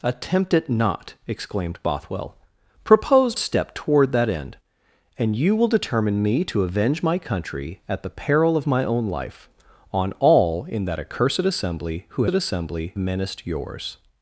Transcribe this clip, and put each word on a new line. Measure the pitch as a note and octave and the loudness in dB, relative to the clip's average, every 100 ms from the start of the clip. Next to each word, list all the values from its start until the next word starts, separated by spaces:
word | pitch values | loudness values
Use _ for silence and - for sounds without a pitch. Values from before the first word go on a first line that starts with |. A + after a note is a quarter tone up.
"Attempt | - - - F#3 F#3+ | -4 -4 -2 0 2
it | E3 - | 0 2
not!" | A2+ A2 - - - - | 0 0 -2 -10 -16 -10
exclaimed | A2 - G2+ F2 E2+ | -10 -6 -4 -4 -4
Bothwell; | E2+ D2 - G2 - - _ _ _ _ | -4 -4 -6 -8 -8 -14 _ _ _ _
"propose | - G#3+ - C4+ B3+ | 4 4 6 4 4
a | |
step | - - G#2+ - | -2 -2 -2 -2
toward | - - D3 C3+ | -8 2 4 4
that | B2 A#2 | 2 0
end, | E2 C#2 - _ _ _ _ _ - | -2 -6 -14 _ _ _ _ _ -2
and | A2+ | -2
you | G#2+ E3 A3 | 2 2 2
will | A#3 | 2
determine | A3 - A#2 G#2+ G2+ | 2 2 0 2 2
me | G#2 B2 | 2 0
to | F#3 G#2+ | 0 0
avenge | F2+ G2 A2 E3 | 0 0 0 0
my | E3 F3+ | -2 -2
country, | - G2 - C#2+ C#2+ F#2+ - | -4 -4 -4 -8 -8 -12 -8
at | G2 | -6
the | F#2 | -6
peril | - - D3 E3 | -8 0 2 4
of | D#3+ | 2
my | C#3+ B2+ | 0 0
own | A#2+ A#2 A2 | 0 0 -2
life, | D2+ B1 - - _ _ - _ | -4 -6 -12 -20 _ _ -20 _
on | F#2+ F#2+ - | -2 -2 2
all | C#3+ D3+ F2 E2 D#3 | 4 6 4 -2 -4
in | A2+ F#2 | -4 -2
that | E2 | -4
accursed | D2 - B2+ - | -6 -2 0 2
assembly | F#3 - F#2 E2 E2 E2 - | -2 -2 -4 -4 -4 -6 -6
who | - A2 | -2 0
assembly | F#3 - F2+ E2+ E2+ E2 G2 | 0 -2 -4 -4 -4 -4 -4
menaced | F#2+ F#2 F#2+ - - | -2 -2 -4 -6 -6
yours!" | D2+ B1+ - - - _ _ | -6 -6 -10 -12 -14 _ _